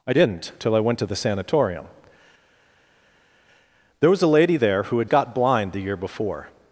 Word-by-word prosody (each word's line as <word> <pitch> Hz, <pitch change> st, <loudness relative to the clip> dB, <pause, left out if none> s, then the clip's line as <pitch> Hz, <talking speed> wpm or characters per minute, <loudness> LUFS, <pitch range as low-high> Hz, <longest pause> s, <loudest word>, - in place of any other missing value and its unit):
I 125 Hz, -, 0 dB
didn't 110 Hz, -, +1 dB
till 115 Hz, -2 st, -1 dB
I -, -, +4 dB
went 115 Hz, +2 st, -1 dB
to 105 Hz, -, -2 dB
the 100 Hz, -1 st, -8 dB
Sanatorium. 100 Hz, -1 st, -2 dB, 2.1 s
There -, -, +5 dB
was 195 Hz, 0 st, +2 dB
a 175 Hz, -, +5 dB
lady 160 Hz, +3 st, +5 dB
there 100 Hz, -, +1 dB
who 120 Hz, +4 st, -3 dB
had 115 Hz, -, -2 dB
got 140 Hz, -1 st, +2 dB
blind 125 Hz, -7 st, +1 dB
the 100 Hz, -, -7 dB
year 100 Hz, +1 st, -5 dB
before. 95 Hz, -2 st, -8 dB
115 Hz, 180 wpm, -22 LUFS, 100-140 Hz, 2.1 s, There